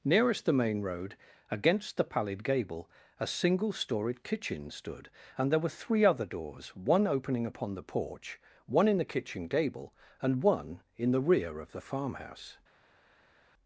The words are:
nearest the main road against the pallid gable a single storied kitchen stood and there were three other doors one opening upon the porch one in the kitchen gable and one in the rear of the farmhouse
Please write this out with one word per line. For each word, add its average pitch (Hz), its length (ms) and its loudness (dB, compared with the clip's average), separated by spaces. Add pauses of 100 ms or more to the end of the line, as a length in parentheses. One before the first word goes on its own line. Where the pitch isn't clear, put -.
nearest 214 440 2
the 160 60 4
main 113 280 2
road 92 340 -4 (360)
against 160 440 0
the - 80 0
pallid 101 400 -2
gable 104 460 -2 (300)
a 110 80 -2
single 185 440 0
storied 117 520 -4
kitchen 80 480 -6
stood - 400 -12 (260)
and 135 140 2
there 156 80 4
were 160 220 -2
three 214 240 2
other 135 200 6
doors 80 520 -8
one 151 280 4
opening 135 400 0
upon 104 300 -4
the 90 80 -6
porch - 560 -6 (280)
one 170 200 4
in 208 120 4
the 156 120 -2
kitchen 95 380 -4
gable 139 440 0 (300)
and 131 180 2
one 90 420 0 (120)
in 120 160 0
the 131 120 4
rear 92 360 2
of 76 140 -12
the - 80 -10
farmhouse - 800 -8 (1080)